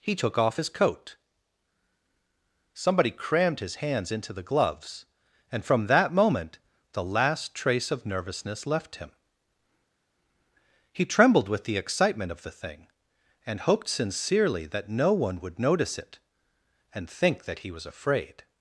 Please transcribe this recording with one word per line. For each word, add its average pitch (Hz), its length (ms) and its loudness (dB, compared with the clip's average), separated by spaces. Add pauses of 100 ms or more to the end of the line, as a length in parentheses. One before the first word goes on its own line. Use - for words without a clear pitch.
He 208 140 -2
took 120 220 0
off 113 200 2
his 160 140 -6
coat. - 480 -2 (1600)
Somebody 180 380 2
crammed 165 480 0
his 90 180 -8
hands 127 360 -4
into 110 200 -6
the 95 120 -10
gloves 95 600 -2 (460)
and 117 140 -4
from 113 240 2
that 165 240 4
moment 165 480 2 (320)
the 98 100 -4
last 117 500 0
trace 123 380 -2
of 123 160 -6
nervousness 98 580 -6
left 151 320 -6
him. 73 140 -14 (1800)
He 180 120 0
trembled 180 460 6
with 104 160 -2
the 104 120 -2
excitement 101 540 0
of 82 100 -10
the - 100 -12
thing, 80 360 -14 (580)
and 113 160 -6
hoped 214 260 2
sincerely 117 800 -2
that 101 220 -6
no 135 220 2
one 101 280 0
would 87 180 -10
notice 147 400 0
it, - 220 -16 (760)
and 90 160 -10
think - 360 0
that 87 140 -8
he 92 120 -10
was 82 140 -14
afraid. - 580 -4 (160)